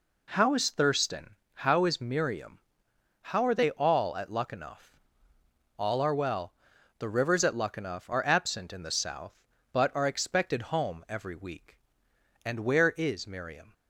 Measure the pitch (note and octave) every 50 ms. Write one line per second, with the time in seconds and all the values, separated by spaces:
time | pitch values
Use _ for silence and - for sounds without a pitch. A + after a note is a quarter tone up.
0 | _ _ _ _ _ - - F3+ G#3+ B3+ D4 B3 - - - - D3 C#3+ C3+ -
1 | - - - D2 D2 - - _ _ _ _ - - C3+ D3 E3+ F3+ F3+ D#3 -
2 | B2 A#2 B2+ D3+ D#3+ C#3 G#2+ D#2 A#1+ A1 - _ _ _ _ _ _ _ _ _
3 | _ _ _ _ _ - - G3+ B3 B3+ A#3 C4 D#3+ D3+ - - C#3 D#3+ E3 C#3
4 | G#2+ F2+ C#2+ F#2 G2+ - G#2 A2+ B2 - B2+ F#2+ D2+ C#2 - - - - _ _
5 | _ _ _ _ _ _ _ _ _ _ _ _ _ _ _ - G#2 G#2 A#2 C3
6 | C#3 D3+ D3 C#3+ C#3+ C3+ A2+ F#2 F2 F2 _ _ _ _ _ _ _ _ _ _
7 | A#2 A2 G2+ A#2+ C3+ D#3 F3+ F3 F3+ D#3 A2 A#2 A2 G#2 - A2 G2+ F#2 F2+ F#2
8 | - - A2+ C3 - C#3 D#3 F3+ - - - G#2 F#2 F2 G2 F#2+ E2 E2 - -
9 | - D#2+ C#2+ C#2+ E2+ F#2 _ _ _ _ _ _ _ _ - B2+ C3+ C#3+ - C#3+
10 | C#3+ C#3 C3+ - - - - F#3 F3+ _ C#3+ B2 A2+ - D#3+ E3 C#3 G2+ E2+ E2+
11 | - - G#2+ G#2+ - F#2+ F2 D#2 F#2+ F2+ E2 - _ - _ _ _ _ _ _
12 | _ _ _ _ _ _ _ _ _ A#2 A#2+ A2+ G#2+ A#2+ C3+ D#3 E3 E3 - -
13 | E3 D3+ G#2+ F2+ - G#2 F#2+ F#2 F2 E2 D2+ D2+ - - _ _ _